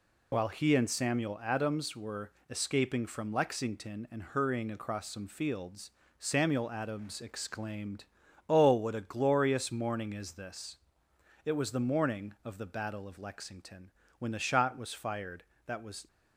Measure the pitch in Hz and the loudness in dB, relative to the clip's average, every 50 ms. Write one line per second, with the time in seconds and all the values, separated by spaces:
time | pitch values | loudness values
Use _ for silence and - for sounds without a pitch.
0 | _ _ _ _ _ _ - 117 110 110 - - 151 151 147 131 120 107 - - | _ _ _ _ _ _ 0 0 0 0 -2 2 4 6 6 6 6 4 2 0
1 | 127 120 120 120 113 104 101 107 113 113 127 139 147 147 147 156 147 - - 117 | 2 2 2 2 0 -2 -4 -4 0 0 2 2 2 2 0 0 -2 -4 -8 -6
2 | 107 107 107 101 104 - _ _ _ - 160 - - - - 139 131 127 139 123 | -6 -6 -4 -6 -6 -8 _ _ _ -10 -4 -4 -2 2 4 2 2 4 2 -2
3 | 113 - - - 107 107 107 123 160 - - - 131 117 104 - - 110 104 107 | -2 -2 -4 -6 -4 0 0 0 0 0 -2 -4 -2 -4 -4 -6 -8 -8 -8 -8
4 | 117 - - 113 95 - - 135 139 135 127 120 113 110 107 98 - - 110 104 | -10 -8 -10 -12 -10 -2 0 0 2 2 2 0 -2 -4 -6 -6 -4 -4 -4 -4
5 | - - - 104 101 98 - - 156 151 123 98 90 90 98 98 - - _ _ | -4 -8 -8 -8 -8 -10 -4 -2 -2 0 0 -2 -6 -10 -12 -14 -16 -18 _ _
6 | _ _ _ _ - - - 139 156 165 147 123 117 113 113 110 110 110 110 104 | _ _ _ _ -4 2 4 4 4 6 4 2 2 0 -4 -4 -4 -4 -4 -6
7 | 104 104 - - 117 110 - - - - - 110 110 107 107 104 104 101 101 98 | -6 -8 -10 -10 -10 -10 -8 -8 -8 -8 -6 -6 -6 -6 -4 -4 -4 -6 -6 -8
8 | - _ _ _ _ - - - _ - 160 160 151 139 127 113 107 113 107 110 | -12 _ _ _ _ -20 -20 -20 _ 6 8 10 10 10 8 6 2 0 -2 -2
9 | 98 - - 117 135 139 143 143 139 135 135 131 - - 123 117 117 117 117 113 | -6 -6 -2 2 4 4 6 6 6 4 4 2 0 -2 -2 -2 0 0 0 -2
10 | 110 107 101 101 101 92 - - 95 92 - - - - - _ _ _ _ _ | -2 -4 -6 -8 -8 -10 -12 -12 -12 -12 -12 -12 -12 -12 -14 _ _ _ _ _
11 | _ _ _ _ _ _ - - _ 151 156 151 135 104 113 127 123 123 139 160 | _ _ _ _ _ _ -20 -8 _ -2 0 0 -2 0 0 0 2 2 4 4
12 | 160 135 110 98 98 104 101 _ _ 117 101 95 110 90 - 110 107 107 107 101 | 4 2 2 -2 -6 -10 -12 _ _ -10 -8 -8 -10 -6 -4 -4 -4 -4 -4 -6
13 | 98 98 90 95 98 101 98 - - - 95 92 - - 98 92 92 92 _ _ | -10 -12 -12 -10 -10 -10 -10 -10 -14 -14 -14 -16 -16 -16 -18 -18 -18 -20 _ _
14 | _ _ _ _ 123 117 110 104 - - 139 127 123 127 123 131 117 - - - | _ _ _ _ -4 -4 -2 -2 0 4 4 4 4 4 0 -6 -10 -10 -10 -6
15 | - 113 104 104 98 90 90 87 - _ _ _ _ - 120 110 113 107 98 - | -4 -4 -4 -4 -6 -8 -10 -12 -16 _ _ _ _ -8 -8 -8 -8 -10 -12 -12
16 | - _ _ _ _ _ _ | -14 _ _ _ _ _ _